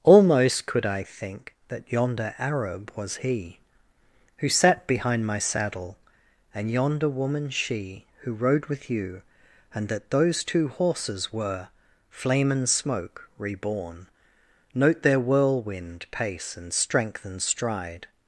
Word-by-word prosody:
Almost 160 - +9
could 120 -2 -1
I 100 -2 -2
think 100 0 -12
that - - -11
yonder 120 -2 -1
Arab 115 -9 -4
was 100 -3 -6
he 115 -10 -5 0.8
who 145 - -1
sat 180 +4 +6
behind 120 -3 0
my 105 0 -2
saddle, 100 -3 -2 0.6
and 110 +1 -4
yonder 145 +5 +1
woman 140 +1 -3
she 105 -6 -4
who 125 - -6
rode 130 +7 +2
with 145 -2 -7
you, 95 -5 -5 0.5
and 105 -1 -4
that 110 -2 -5
those 160 +4 +3
two 160 -4 +1
horses 130 - -2
were 100 -4 -5 0.4
Flame 135 +2 +1
and 135 -2 -1
Smoke 115 - 0
reborn. 100 -3 -7 0.7
Note 145 +5 +3
their 140 -3 +6
whirlwind 120 -10 0
pace, - - -5
and 85 0 -14
strength, 110 +1 +1
and 95 -1 -8
stride." 90 -8 -2
115 Hz, 130 wpm, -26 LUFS, 100-135 Hz, 0.8 s, Almost